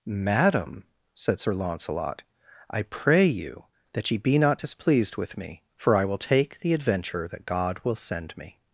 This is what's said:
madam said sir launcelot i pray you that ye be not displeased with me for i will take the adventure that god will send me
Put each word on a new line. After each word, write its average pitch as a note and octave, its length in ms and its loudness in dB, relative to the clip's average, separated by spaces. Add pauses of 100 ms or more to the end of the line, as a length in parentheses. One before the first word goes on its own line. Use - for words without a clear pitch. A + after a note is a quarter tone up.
madam G#2 760 0 (300)
said - 260 -2
sir G#2 140 0
launcelot E2 680 -4 (480)
i G#2+ 100 -2
pray E3 440 4
you F2 400 -4 (280)
that - 160 -2
ye A#2 80 0
be C3+ 220 2
not D3 200 4
displeased C3+ 600 0
with F2+ 180 -6
me F2 260 -12 (140)
for A2+ 200 4
i G2 100 2
will G2 120 -4
take - 420 2
the E3+ 140 0
adventure F#2+ 540 -2
that - 180 -12
god F2+ 380 -2
will A#2 120 -2
send E2 420 -6
me - 220 -16 (140)